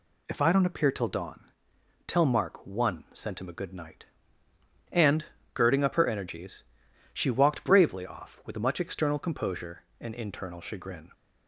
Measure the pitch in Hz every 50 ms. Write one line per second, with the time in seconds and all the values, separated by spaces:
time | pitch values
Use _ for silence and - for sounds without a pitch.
0 | _ _ _ _ _ - 143 - 147 160 180 196 185 180 - - 156 139 - -
1 | 123 101 - 101 87 78 69 - - - _ _ _ _ _ _ _ _ _ _
2 | _ - - 175 165 135 120 110 92 82 - - - - 98 107 120 110 90 80
3 | - _ - - - 107 95 - 92 90 85 - 98 87 92 90 82 82 - _
4 | - _ _ _ _ _ _ _ _ _ _ _ _ _ _ _ _ _ - 175
5 | 160 143 147 156 - - _ _ _ _ _ - 120 120 131 139 143 135 - 170
6 | 165 123 110 101 92 85 - 82 87 98 - - - _ _ _ _ _ _ _
7 | _ - _ - - 143 113 123 139 147 147 - - - 185 202 175 - - 95
8 | 90 80 80 80 - - - - _ - - 110 107 127 - - 170 - - -
9 | 151 147 147 143 - 175 156 - 113 98 90 - 92 85 85 - _ _ _ _
10 | - 117 107 - 113 104 - - 98 90 87 87 - - 110 92 - 98 92 80
11 | 78 85 - _ _ _ _ _ _